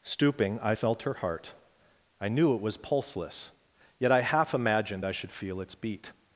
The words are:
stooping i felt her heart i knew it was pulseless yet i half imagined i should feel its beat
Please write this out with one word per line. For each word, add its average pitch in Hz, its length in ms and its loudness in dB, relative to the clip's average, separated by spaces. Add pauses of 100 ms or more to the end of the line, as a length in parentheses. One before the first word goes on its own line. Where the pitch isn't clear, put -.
stooping 117 580 2
i 110 120 2
felt 117 320 2
her 131 120 -4
heart - 400 -6 (640)
i 98 80 -2
knew 139 260 4
it 101 60 -2
was 104 160 -2
pulseless - 760 -4 (480)
yet 127 140 4
i 127 80 6
half 156 340 2
imagined 107 500 0
i 95 80 -2
should 90 200 -8
feel 95 280 -6
its 92 160 -8
beat - 380 -8 (220)